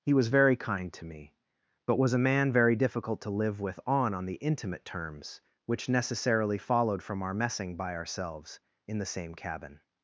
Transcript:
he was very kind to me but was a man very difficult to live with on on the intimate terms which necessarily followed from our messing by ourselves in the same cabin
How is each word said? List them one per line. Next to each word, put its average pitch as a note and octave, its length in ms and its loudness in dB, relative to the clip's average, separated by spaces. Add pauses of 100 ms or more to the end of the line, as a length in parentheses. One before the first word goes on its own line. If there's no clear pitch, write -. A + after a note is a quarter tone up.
he C#3+ 120 2
was A#2+ 140 6
very C3+ 280 6
kind F#2 380 -4
to - 100 -14
me D#2 300 -14 (520)
but A2+ 120 2
was B2+ 160 4
a B2+ 40 4
man C3+ 340 4
very A#2 220 8
difficult G#2+ 480 0
to G#2+ 80 -6
live G#2 300 0
with F#2+ 260 -4
on B2+ 280 2
on F#2 100 -4
the F#2 120 -4
intimate C3 500 -4
terms D#2 560 -10 (240)
which A#2 240 -4
necessarily A2+ 680 0
followed A2+ 460 0
from G2 200 -6
our F#2+ 120 -4
messing G#2 420 -4
by F2+ 180 -6
ourselves E2 680 -10 (280)
in G#2+ 100 -4
the G2+ 80 -4
same E2+ 280 -8
cabin D#2 480 -10 (220)